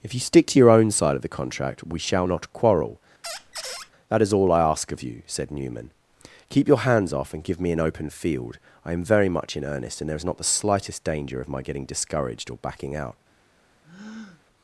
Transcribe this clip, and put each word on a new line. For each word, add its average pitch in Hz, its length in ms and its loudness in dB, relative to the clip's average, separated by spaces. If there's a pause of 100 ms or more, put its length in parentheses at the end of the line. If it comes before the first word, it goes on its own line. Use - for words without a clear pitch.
"If 117 120 -10
you 127 40 -4
stick - 280 6
to - 120 4
your 123 120 10
own 110 220 8
side 73 260 0
of 64 60 -6
the - 60 -6
contract 65 560 -8
we 80 140 -8
shall 90 260 0
not 90 300 -4
quarrel; 80 480 2 (1080)
that 110 140 2
is 104 100 2
all 95 180 4
I 85 120 6
ask 78 280 0
of - 120 -10
you," 58 240 -10
said - 240 -8
Newman. 64 400 -10 (580)
"Keep - 180 2
your 139 120 6
hands 110 340 2
off, 69 220 -6
and 78 80 -10
give 87 180 -6
me 87 100 0
an 80 100 0
open 80 280 -2
field. 64 480 -6 (260)
I 82 100 -8
am 87 100 -4
very 101 260 4
much 82 260 -4
in 73 100 -6
earnest, 67 360 -8
and 78 80 -6
there 78 80 -4
is 80 80 -10
not 90 140 -4
the - 120 -2
slightest - 520 -2
danger 69 400 -6
of 71 60 -12
my 67 120 -6
getting 69 240 -8
discouraged 67 640 -6
or 60 80 -12
backing 69 380 -10
out. 69 240 -10 (1400)